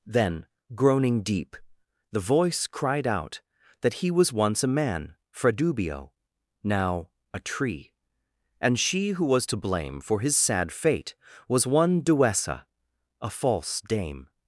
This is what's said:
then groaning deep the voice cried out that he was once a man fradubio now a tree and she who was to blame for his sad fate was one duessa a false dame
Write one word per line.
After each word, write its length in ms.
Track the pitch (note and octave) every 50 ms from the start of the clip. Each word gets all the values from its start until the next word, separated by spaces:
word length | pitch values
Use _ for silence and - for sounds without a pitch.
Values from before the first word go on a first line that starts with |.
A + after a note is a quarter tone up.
| _
then 420 | G#2 G#2+ B2 A2 F#2 E2 D#2+ - _ _ _ _ _ A#2+
groaning 460 | G#2 C3 C#3 C3+ C3+ C3 B2 A#2+ A2+ F#2+
deep 340 | G#2 G#2 F2+ C#2 _ - - - - - _ _ _ _ _ _ _
the 80 | - G#2+
voice 480 | F2 G2+ C3+ D#3+ F3+ F3 D#3+ - -
cried 400 | - - - D3+ C3 C#3 D3 C3+
out 340 | B2 G#2+ F2 D#2 - - - _ _ _ _ _ _ _ _
that 140 | - B2 -
he 160 | - - F3+
was 220 | E3+ F3 F3+ - A#2+
once 300 | G#2+ G#2+ G#2 G#2+ - -
a 40 |
man 480 | B2+ C3 D3 D3+ B2+ F2+ D#2+ D2+ D#2 D#2 _ _ _
fradubio 800 | _ - - B2 A2 G2+ D3 C3 A#2 A2+ F#2 D#2+ C#2+ C#2 C2+ - _ _ _ _ _ _ _ _ _ _ -
now 460 | G#2 G#2 G2 F#2+ F#2 F2+ F2 E2 _ _ _ _ _ -
a 60 | F#2+
tree 540 | _ - - - C#3 B2 F2+ C#2+ - _ _ _ _ _ _ _ _ _ _ _ _ _ _ _
and 180 | - B2 B2 A2+
she 320 | - - - F#3 G3+ G#3
who 140 | G3 F3 E3+
was 200 | C#3 C3 B2+ -
to 100 | - B2+
blame 440 | G#2 - G2 F#2 F2 D2+ C2+ C2+ C#2
for 200 | - - A2 G2+
his 160 | A2 D3 C#3+
sad 340 | - - - A2+ F#2 F2 E2
fate 440 | - - - D#3+ C3 - - - - _ _ - - - -
was 200 | - B2 C3 -
one 340 | B2+ C3+ D#3 E3 F3 F3+ F3
duessa 600 | C3+ D#3+ D#3+ C#3 C3+ A2+ G2 - - - C#2 B1 - _ _ _ _ _ _ _ _ _ _ _
a 80 | - G#2+
false 520 | - - - C3 A2 F2 D#2 - - -
dame 480 | _ - A2 G#2+ F#2 D2+ C#2 C2+ C2 _ _ _ _